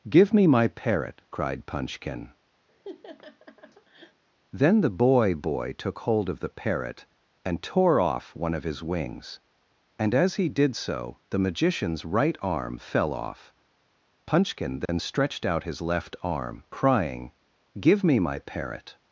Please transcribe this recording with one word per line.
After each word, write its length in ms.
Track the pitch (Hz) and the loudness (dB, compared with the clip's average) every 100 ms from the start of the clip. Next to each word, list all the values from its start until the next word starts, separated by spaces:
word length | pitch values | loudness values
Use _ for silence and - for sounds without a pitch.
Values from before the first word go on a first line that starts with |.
| 110 | 6
"Give 240 | 151 196 | 6 8
me 140 | 208 185 | 6 8
my 200 | 120 117 | 6 4
parrot!" 540 | - 120 92 60 - _ | 0 0 0 -2 -10 _
cried 380 | - 71 67 - | -4 -4 -4 -6
Punchkin. 680 | 73 64 - 71 62 62 _ _ _ _ _ 403 - 381 - 302 _ - _ 254 _ _ _ - _ _ _ _ | -6 -6 -8 -8 -10 -12 _ _ _ _ _ -18 -16 -18 -20 -20 _ -20 _ -20 _ _ _ -20 _ _ _ _
Then 280 | 98 143 220 | 0 4 4
the 100 | 151 | 2
boy 420 | 87 123 131 107 | 2 4 6 4
boy 400 | 82 82 67 62 | 0 -2 -4 -6
took 260 | - 98 - | -6 -8 -6
hold 300 | - 110 92 | -2 0 0
of 100 | 73 | -4
the 100 | 80 | -8
parrot 580 | - 113 80 60 - - _ _ _ | -6 -4 -2 -4 -10 -20 _ _ _
and 200 | 92 85 | -6 -6
tore 360 | - 185 185 135 | -2 2 4 4
off 360 | 87 60 - | 2 -2 -8
one 180 | - 82 | -6 -4
of 120 | 80 | -2
his 180 | 78 71 | -4 -6
wings; 560 | 80 87 64 57 - - _ _ _ _ _ - | -4 -4 -4 -8 -16 -20 _ _ _ _ _ -4
and 160 | 107 | 0
as 220 | 123 185 | 2 2
he 120 | - 170 | 0 -2
did 300 | 110 143 117 | 2 0 0
so 420 | - 69 60 - _ | -6 -6 -8 -12 _
the 80 | 98 | 0
magician's 680 | 95 80 170 175 92 80 | 0 2 -2 0 -4 -4
right 320 | 85 104 151 - | -2 0 0 -2
arm 360 | 98 78 60 60 | -4 -2 -4 -10
fell 360 | - 123 80 | -2 0 0
off. 400 | 64 57 - - _ _ _ _ _ _ _ - | -2 -8 -12 -20 _ _ _ _ _ _ _ 0
Punchkin 540 | 165 196 - 71 65 | 0 0 -2 -6 -4
then 200 | - 87 | -2 -4
stretched 480 | - - 139 - 101 | -2 -2 -2 -2 -2
out 180 | 82 | -2
his 160 | 85 73 | -4 -6
left 360 | 82 85 - - | -2 -2 -4 -8
arm, 400 | 90 76 60 58 _ | -4 -4 -6 -10 _
crying, 600 | - 135 123 78 62 65 _ _ _ _ 101 | 0 2 2 -2 -6 -12 _ _ _ _ 0
"Give 240 | 143 208 | 2 4
me 160 | 190 123 | 4 2
my 220 | 82 69 | 2 -4
parrot!" 580 | - - 65 55 - - _ | -8 -8 -8 -10 -14 -20 _